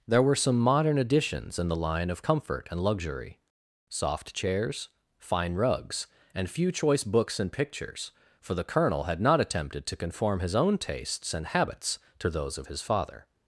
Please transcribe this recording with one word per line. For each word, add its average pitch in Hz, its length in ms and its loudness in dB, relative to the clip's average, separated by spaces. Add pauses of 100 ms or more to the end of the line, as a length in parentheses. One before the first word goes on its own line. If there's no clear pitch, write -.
There 117 140 6
were 135 140 6
some 127 240 4
modern 143 380 4
additions 131 640 0
in 87 80 2
the 82 80 2
line 80 340 0
of 87 140 -4
comfort - 500 0
and 87 100 -4
luxury 85 600 -2 (500)
soft - 440 -4
chairs, 107 540 -2 (300)
fine 87 360 -2
rugs, - 540 -2 (260)
and 92 160 -2
few 175 220 0
choice 143 320 2
books 110 340 2
and 98 140 -2
pictures - 580 -6 (300)
for - 140 -6
the 87 100 -2
colonel 104 400 2
had 85 180 -2
not 147 180 4
attempted 73 460 -2
to - 100 -6
conform 92 440 -2
his 90 160 0
own 190 220 2
tastes - 540 -8
and 80 140 -4
habits - 540 -2 (180)
to - 100 -2
those 76 300 -2
of 73 80 -10
his 71 160 -8
father. 95 440 -2 (220)